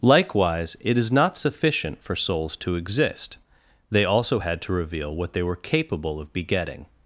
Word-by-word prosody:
Likewise, 95 - +4
it 120 +3 +1
is 115 -1 +2
not 150 +8 +4
sufficient 150 +1 0
for - - -5
souls 80 -1 0
to 90 - -3
exist, 85 +4 -1 0.5
they 105 -1 +5
also 120 +1 +2
had 85 -5 -3
to 95 - -3
reveal 80 -4 -4
what 85 +1 -5
they - - -1
were 90 0 -2
capable 85 - -2
of 75 0 -13
begetting. 90 -3 -3
90 Hz, 170 wpm, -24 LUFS, 80-120 Hz, 0.5 s, they